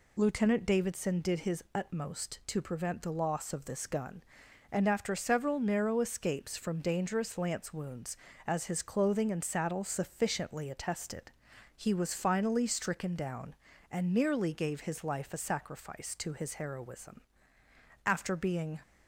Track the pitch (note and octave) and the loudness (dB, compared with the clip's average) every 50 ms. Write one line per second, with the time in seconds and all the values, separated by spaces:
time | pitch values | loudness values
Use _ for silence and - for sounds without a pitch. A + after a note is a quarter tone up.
0 | _ _ _ - G#3 G#3+ - - A3 G#3+ A#3 - F3+ - G3 F#3+ F3+ F#3+ F3+ - | _ _ _ 4 4 4 6 6 4 6 4 4 4 4 4 4 4 2 -2 -2
1 | - G3 F3+ F3 D#3+ F#3 F3+ D#3+ - G3 E3+ E3 - _ _ G3 F#3+ - - D#3+ | -2 0 0 2 2 2 0 2 0 -2 -2 -2 -6 _ _ -6 -4 -4 -4 -4
2 | C#3+ D3 - - - - - - - - - G3+ - - F3 D#3 F3+ F3 E3+ - | -4 -6 -6 -8 -8 -8 -10 -12 -10 -2 -2 -2 -2 -2 -4 -2 0 -2 -2 -2
3 | - F3 D#3 E3 E3 D#3+ D3+ D3 - - - C#3+ C#3+ - B2+ - - - - C#3+ | -4 -4 0 2 2 2 2 0 -2 -4 -6 -6 -6 -8 -6 -6 -4 -2 -2 -2
4 | B2+ - - F3 - - - - - - - - - - - G3+ G3 G#3 G3+ G3+ | -2 -4 -10 -14 -18 -20 -20 -20 -20 -20 -20 -20 -14 -2 2 4 6 6 4 4
5 | - - G3 - - - A#3+ A#3+ B3+ D4 D4 C#4+ A#3+ G#3 G#3 G#3 G#3 A3 A3+ A#3 | 2 -2 -2 -2 4 4 4 4 4 2 0 2 2 4 4 4 4 4 2 2
6 | A#3 A#3 - - - F3 C#3+ C#3 - - - - - F3+ E3 E3 - F3 E3+ F3+ | 2 0 -2 -2 0 0 0 0 -4 -8 -10 -6 -4 -2 -2 0 0 0 2 2
7 | F#3 F3+ G#3+ A3+ A3+ - - - F3+ F3 E3 - - - - D#3 D3 C#3 B2+ A#2+ | 0 0 0 -2 -2 -2 -4 -2 -2 -2 -2 -4 -6 -8 -8 -8 -8 -8 -8 -10
8 | - - - - - - - - - - E3+ E3 - - E3+ D#3+ - - - G#3 | -10 -12 -12 -12 -16 -20 -20 -10 -2 -2 -2 -2 -2 -2 -4 -4 -4 -2 2 4
9 | G3 G3+ G3+ G#3+ A3 A3 F#3+ E3+ - - - F3 D#3+ E3+ F3 F#3 G3 - - - | 4 4 4 4 2 2 0 -2 -2 -2 0 0 0 0 0 -2 -4 -2 -2 -2
10 | F3 - - - A3+ - - - F3 - - D#3 D3+ C#3 C3+ - - - E3+ - | -2 -2 0 0 2 2 2 -2 -4 -4 -4 -6 -6 -6 -8 -4 -4 -4 -4 -4
11 | - - - - - - - _ _ - - - - - _ - - G#3+ G3+ F3 | -6 -8 -8 -10 -10 -16 -20 _ _ -20 -20 -20 -20 -20 _ -2 0 2 2 2
12 | F3 E3 - - - F#3 F#3 F#3+ G3+ A3+ A3+ A#3+ A#3+ A3 - - - - F3 - | 2 0 -2 0 2 2 4 4 4 2 2 2 2 2 0 -2 0 -2 -4 -2
13 | - F3+ F3 D#3+ D3 C3+ B2+ A#2+ C3 D3 D3 _ _ - - - - _ - F3+ | -2 -4 -2 -2 -2 -4 -4 -8 -10 -12 -14 _ _ -20 -20 -20 -14 _ -2 0
14 | F3+ F3+ F3+ A3+ C#4+ D#4 D4 B3 F#3+ E3 D#3 - E3 D3+ D3+ D3 - F3 D#3 - | 2 4 4 4 4 4 4 2 2 0 0 0 -2 -2 -2 -2 -4 -6 -6 -4
15 | - D#3 C#3+ C3+ C#3 - - D#3 - - F3 C#3+ - - - - - - - - | -2 -2 -2 -2 -4 -6 -8 -8 -2 -2 -2 -2 -2 -8 -14 -12 -12 -12 -12 -10
16 | - - - - - E3+ C#3+ - D#3+ C#3 - - D#3 C#3+ C3+ C3 B2 B2 A#2+ - | -10 -10 -8 -6 -6 -6 -4 -4 -6 -6 -4 -6 -6 -6 -6 -8 -8 -10 -12 -14
17 | - - - - _ _ _ _ _ _ _ _ _ _ - - - - - _ | -14 -18 -18 -20 _ _ _ _ _ _ _ _ _ _ -20 -20 -20 -20 -20 _
18 | _ G#3 G3 - - - F#3 E3 G3 F#3 F3 E3+ D#3+ D#3 D#3 D#3 - _ _ _ | _ 0 0 2 2 -2 0 2 2 0 0 0 -2 -4 -6 -8 -10 _ _ _
19 | _ | _